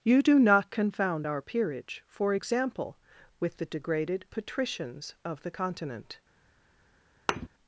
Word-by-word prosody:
You 250 Hz, +4 st, +7 dB
do 290 Hz, -1 st, +8 dB
not 200 Hz, -5 st, +7 dB
confound 195 Hz, -7 st, 0 dB
our 150 Hz, -2 st, -2 dB
peerage, 150 Hz, -, -4 dB
for 200 Hz, -1 st, 0 dB
example, 240 Hz, +5 st, -1 dB, 0.4 s
with 170 Hz, -1 st, -2 dB
the 165 Hz, -, -5 dB
degraded 160 Hz, +4 st, -3 dB
patricians 220 Hz, -, -5 dB
of 165 Hz, -3 st, -7 dB
the 175 Hz, -, -6 dB
Continent. 165 Hz, -, -6 dB
185 Hz, 115 wpm, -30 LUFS, 155-225 Hz, 0.4 s, do